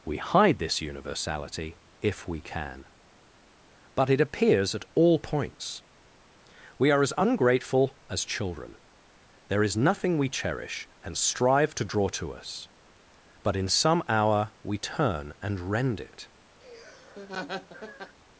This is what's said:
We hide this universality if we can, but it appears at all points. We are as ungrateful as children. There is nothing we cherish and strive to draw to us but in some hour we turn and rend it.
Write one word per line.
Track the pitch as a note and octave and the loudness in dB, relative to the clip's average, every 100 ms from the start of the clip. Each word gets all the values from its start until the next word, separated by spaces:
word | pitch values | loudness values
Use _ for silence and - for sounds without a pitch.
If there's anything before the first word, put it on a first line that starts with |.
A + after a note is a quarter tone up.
We | - D2 | -6 -6
hide | - F3+ G#3 G#2+ | 2 4 6 2
this | D#2+ - | -2 -4
universality | D2+ C#2+ C#2+ C#2+ - D#2 C#2 - D#2+ - - - | -4 -8 -8 -6 -6 -6 -6 -8 -8 -12 -20 -4
if | G#2+ F#2 - | -4 -4 -8
we | D#2+ | -8
can, | - E2 D2 C2 C2+ _ _ _ _ _ _ _ _ _ - | -8 -8 -8 -12 -18 _ _ _ _ _ _ _ _ _ -6
but | - C3 | -2 2
it | C3+ | 4
appears | D3 - A3+ G#2+ G2 | 2 2 4 4 2
at | G#2 - | -4 -2
all | - E3+ D#3+ | 4 6 4
points. | - D3+ G2 - - - _ _ - _ _ _ - - - - | 2 -4 -4 -8 -12 -14 _ _ -20 _ _ _ -20 -20 -20 2
We | C#3 | 4
are | C#3+ | 4
as | C#3 - | 2 2
ungrateful | G#3 B3+ B2 B2+ - C3 C3 - - | 0 4 4 4 2 2 2 -2 -8
as | G2 | -6
children. | - - G2 D#2 A#1+ - - _ _ - - - - | -4 -4 -4 -6 -12 -16 -20 _ _ -20 -20 -20 -2
There | G2+ | 2
is | G#2+ G#2 | 2 4
nothing | D3 G3+ F3+ D#3+ | 2 2 0 0
we | C3+ | 0
cherish | - F#2 C2 A1 - - - | -2 -4 -4 -6 -10 -12 -14
and | E2+ E2 | -8 -2
strive | - - B2+ C3+ D3+ | -2 2 4 4 2
to | - | -2
draw | G#2+ G#2+ G2 | -2 0 0
to | - D#2+ | -2 -8
us | A#1+ - - - - - - - - - - | -10 -12 -14 -16 -20 -20 -20 -20 -20 -20 -4
but | G#2+ | -2
in | G2 F#2+ | 0 0
some | - D#3+ E3+ D#3 | 2 4 2 2
hour | A2 G#2+ G#2 G#2+ - | 2 4 2 0 -6
we | - G#2 | -6 -6
turn | - - C#3 D#2+ C#2+ - | -6 -2 0 0 -8 -8
and | G2+ G2 F2+ | -6 -4 -2
rend | G#2+ C3 F#2+ | 0 0 -2
it. | B1 - - _ _ _ - - - - - G3+ G3 F#3 F3+ F#3 - E3+ C4+ - F#3+ - _ | -8 -16 -20 _ _ _ -20 -20 -20 -20 -20 -18 -10 -10 -8 -10 -10 -16 -16 -14 -18 -20 _